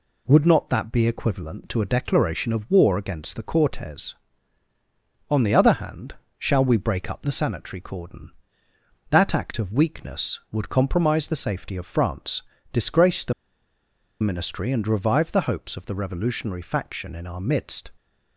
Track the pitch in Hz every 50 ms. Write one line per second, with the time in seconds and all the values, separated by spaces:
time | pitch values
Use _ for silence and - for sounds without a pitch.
0 | _ _ _ _ _ - 135 151 147 170 170 151 - _ 127 110 90 113 - 120
1 | 113 117 117 - - 117 98 98 82 78 80 - - - - 117 104 95 123 123
2 | - - 196 165 110 82 82 - - 120 113 110 104 - 190 196 151 104 90 98
3 | 98 - 87 78 73 - - - - - - 165 156 139 - - - 82 73 -
4 | - - - _ _ _ _ _ _ _ _ _ _ _ _ _ _ _ _ _
5 | _ _ _ _ _ _ 147 139 120 101 107 156 208 240 143 - 95 87 80 87
6 | 107 135 - - _ _ _ _ - - 143 135 135 127 120 104 - 113 98 90
7 | - - 92 - - 139 135 - 156 135 95 76 - - - 90 - - 104 90
8 | 85 87 - - 80 82 _ - _ _ _ _ _ _ _ _ _ _ _ _
9 | _ - - 160 196 - - 139 98 - - - 107 90 107 127 160 156 _ -
10 | - - 67 - - - - - _ _ - 107 104 - - 135 131 139 - 180
11 | 170 151 151 160 151 - 156 - - 117 98 92 - - 98 92 87 - - 156
12 | 135 95 67 - _ - - - - - _ _ _ - - 123 - - - 165
13 | 175 185 - - - - 165 _ _ _ _ _ _ _ _ _ _ _ _ _
14 | _ _ _ _ 110 104 90 87 - - - - 92 120 135 120 98 107 110 101
15 | 92 110 113 143 165 - - 196 - - 101 - _ - - - - - 101 95
16 | 98 90 92 85 101 123 120 - - 107 90 90 87 - - 147 - _ - -
17 | - - 80 85 87 90 87 92 95 113 147 120 - - - - - - - _
18 | _ _ _ _ _ _ _